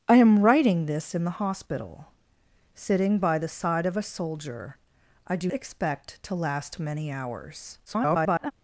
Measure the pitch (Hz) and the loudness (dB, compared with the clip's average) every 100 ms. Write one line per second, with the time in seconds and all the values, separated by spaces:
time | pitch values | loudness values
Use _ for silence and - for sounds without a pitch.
0 | - 240 226 208 208 277 254 170 151 151 | 8 8 10 8 6 6 4 2 0 -4
1 | - 175 170 170 196 190 - 135 95 78 | -4 -4 -4 -4 -6 -6 -8 -8 -8 -16
2 | 151 _ _ _ _ _ _ - - 190 | -20 _ _ _ _ _ _ -16 -2 0
3 | 196 208 175 160 160 - 175 170 180 185 | 2 2 2 0 -2 -4 -2 0 -2 -4
4 | 208 - 165 156 151 117 101 - _ _ | -8 -8 -8 -6 -10 -12 -12 -16 _ _
5 | _ _ - 180 180 254 - - 165 143 | _ _ -6 -4 -2 -4 -10 -6 -4 -4
6 | - - - 180 160 143 - - 156 151 | -10 -20 -8 -4 -2 -4 -8 -8 -6 -6
7 | 151 135 127 107 - 147 - - - 214 | -6 -6 -8 -8 -12 -16 -18 -20 -8 -2
8 | 277 330 160 170 277 _ | 2 2 2 0 -2 _